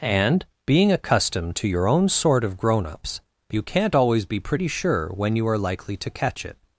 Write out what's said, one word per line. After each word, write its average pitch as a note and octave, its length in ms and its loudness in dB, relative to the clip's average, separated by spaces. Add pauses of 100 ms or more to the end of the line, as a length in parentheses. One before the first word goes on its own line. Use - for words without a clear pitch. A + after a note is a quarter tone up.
And, A2+ 440 2 (200)
being F#3+ 260 4
accustomed G2 640 0
to - 100 -2
your F2+ 200 2
own F3 220 2
sort C3+ 340 2
of F#2+ 140 -6
grown A2+ 300 0
ups, - 340 -10 (300)
you G#2+ 100 -2
can't F#3+ 340 0
always A#2+ 300 4
be G2+ 160 -4
pretty E3 280 -2
sure G#2 400 -2
when G#2 280 -2
you A2+ 100 0
are A2 120 0
likely F#2+ 400 -4
to - 120 -8
catch - 360 -4
it. E2 100 -12 (240)